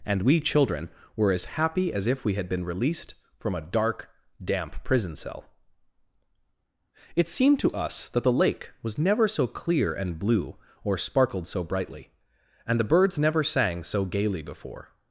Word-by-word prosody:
And 100 -2 -1
we 140 - +5
children 135 - +1 0.3
were 105 -3 +2
as 90 -1 +3
happy 160 +4 -1
as 100 +1 -2
if 130 +1 0
we 100 -3 +1
had 95 -3 -4
been 90 -1 -3
released 120 - -2 0.2
from 95 - -3
a 85 - -4
dark, 110 +8 -2 0.3
damp - - -4
prison 105 -12 0
cell. - - -7 1.7
It 170 0 +3
seemed 265 +11 +6
to - - +2
us - - -2
that - - -1
the - - +4
lake - - +1
was 115 +1 -4
never 205 +7 +3
so 215 +1 +2
clear 170 -2 -1
and 90 -4 -5
blue 105 -1 0 0.3
or 100 -2 -1
sparkled 95 -3 +1
so 90 -1 0
brightly, 95 +2 -6 0.5
and 115 0 0
the 115 - +2
birds 180 - +4
never 155 +1 +3
sang 90 - +2
so 100 +4 0
gaily 100 -2 -2
before. 75 - -13
110 Hz, 170 wpm, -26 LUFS, 95-155 Hz, 1.7 s, seemed